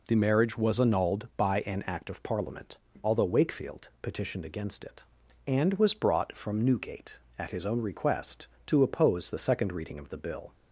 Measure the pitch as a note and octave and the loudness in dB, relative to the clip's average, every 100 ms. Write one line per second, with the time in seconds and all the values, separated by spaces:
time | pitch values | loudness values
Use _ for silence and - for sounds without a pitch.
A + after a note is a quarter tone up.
0 | - A2+ G#2 G#2+ A#2 A2+ A2 A2 B2 G2+ | 2 2 4 4 2 2 0 4 4 4
1 | F2+ G#2 - - G2 G2 - G2 F#2+ E2+ | 2 0 -6 -2 0 0 -2 -6 -4 -6
2 | - F2+ - A2 F#2+ - - - _ - | -8 -12 -4 -4 -4 -10 -16 -20 _ -4
3 | G#2+ A2 F#2 A2+ D#3+ - C#2 - - _ | 0 2 4 4 2 -2 -10 -12 -18 _
4 | G2 - G2 F#2+ D#2+ G#2 G#2 - - - | -8 -6 -6 -6 -8 -6 -6 -6 -8 -16
5 | - _ - _ - C3 E3 F#3+ G#3+ - | -20 _ -20 _ -2 2 2 2 2 4
6 | G#2+ E2+ - - G#2+ G#2+ B2 B2 - C#2+ | 2 2 0 -8 -4 0 2 2 -2 -12
7 | - - _ - E2 F#2 F#2 A#2+ A2 F2 | -16 -20 _ -10 -6 -4 -2 -2 -4 -2
8 | D3+ A2 - - - _ - D3 C3 - | 0 0 -2 -6 -10 _ 0 4 4 4
9 | D3+ F2 - E2+ - A#2+ G2+ F2 D#2+ D2 | 4 4 -2 -2 0 2 0 -2 -8 -10
10 | D2 D2 E2 C#2+ - _ _ | -10 -8 -8 -8 -12 _ _